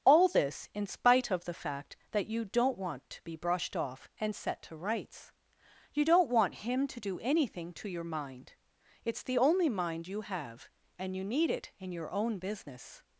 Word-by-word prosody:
All 320 +7 +10
this 145 - +1
in 205 0 -3
spite 245 +5 +5
of 180 -3 -1
the 175 - -4
fact 145 -3 -6 0.2
that 210 -3 0
you 225 +1 -1
don't 240 +5 +2
want 175 -9 -5
to - - -11
be 165 -1 -7
brushed 175 +2 -1
off 130 0 -4
and 215 0 0
set - - -4
to 160 - -12
rights. 205 +8 -5 0.6
You 295 0 +3
don't 340 -1 +7
want 225 -6 +4
him 250 +5 0
to 245 - -9
do 195 -4 -4
anything 230 - 0
to 205 - -7
your 170 -2 -4
mind. 145 -6 -7 0.5
It's 230 -1 -3
the 255 -1 +1
only 320 +6 +5
mind 170 -5 -2
you 200 +3 -4
have 155 - -7 0.3
and 185 0 -4
you 190 - -3
need 280 +11 +2
it - - -3
in 185 -2 -7
your 165 -3 -6
own 215 +1 0
business. 185 -9 -8
200 Hz, 195 wpm, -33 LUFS, 170-245 Hz, 0.6 s, All